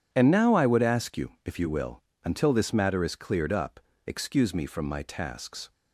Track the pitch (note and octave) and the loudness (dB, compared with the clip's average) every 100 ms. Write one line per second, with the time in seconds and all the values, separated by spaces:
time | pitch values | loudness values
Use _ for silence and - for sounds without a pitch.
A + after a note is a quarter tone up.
0 | _ C3 B2+ F#3+ A#3 G#3 C3 A#2 A#2 A#2+ | _ 4 6 6 4 4 4 4 2 0
1 | - - C2 _ - - E2 D2+ B1 A#1+ | -4 -8 -10 _ -10 -4 -2 -2 -6 -10
2 | _ _ - - D3+ A#2 G2+ A2+ G2 F#2+ | _ _ -6 0 2 2 2 0 0 0
3 | E2 - - F#2+ D2+ G2 C#2 - _ _ | -2 -6 -4 -2 0 -2 -4 -10 _ _
4 | - - - C#3+ A2+ F2 C#2+ - D2 C#2+ | -12 -10 -4 0 0 -2 -6 -6 -6 -6
5 | - - D#2 A1+ - - - _ _ | -8 -8 -8 -10 -14 -14 -16 _ _